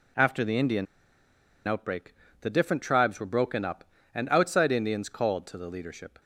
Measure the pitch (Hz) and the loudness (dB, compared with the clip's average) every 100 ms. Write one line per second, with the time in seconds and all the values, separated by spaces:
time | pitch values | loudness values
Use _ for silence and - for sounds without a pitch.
0 | _ - 131 - 107 113 135 107 95 _ | _ 0 0 2 0 0 0 0 -4 _
1 | _ _ _ _ _ _ 104 107 - 90 | _ _ _ _ _ _ -4 -4 -4 -8
2 | - _ _ _ 117 117 170 160 - 131 | -10 _ _ _ -2 0 2 -2 2 4
3 | 120 101 98 120 123 113 92 - - _ | 4 0 -2 0 0 -2 -4 -8 -14 _
4 | _ 117 127 156 175 185 156 123 107 104 | _ -8 2 2 4 4 4 2 0 -2
5 | 101 - 113 92 - 92 87 92 85 - | -6 -2 0 0 -6 -12 -10 -10 -10 -14
6 | 85 - | -18 -20